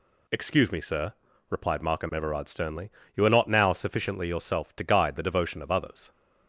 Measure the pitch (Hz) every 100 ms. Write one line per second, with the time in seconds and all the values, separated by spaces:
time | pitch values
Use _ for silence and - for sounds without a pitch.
0 | _ _ _ 117 - 151 117 82 - 78
1 | 85 _ _ _ _ - 90 78 80 80
2 | 82 80 78 73 73 - 82 78 101 _
3 | _ - 107 117 - 107 98 90 98 113
4 | - 98 87 85 - 87 78 - - 101
5 | 80 69 87 90 85 85 73 92 - -
6 | - _ _ _